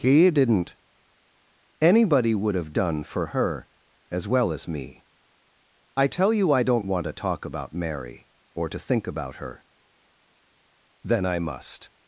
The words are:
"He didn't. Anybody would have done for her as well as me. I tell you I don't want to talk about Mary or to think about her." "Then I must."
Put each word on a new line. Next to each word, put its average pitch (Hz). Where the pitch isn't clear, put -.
"He 151
didn't. 120
Anybody 156
would 104
have 80
done 82
for 85
her 87
as 90
well 113
as 78
me. 69
I 135
tell 190
you 196
I 127
don't 117
want 95
to 78
talk 90
about 73
Mary 76
or 82
to 87
think 113
about 73
her." 64
"Then 95
I 90
must." 76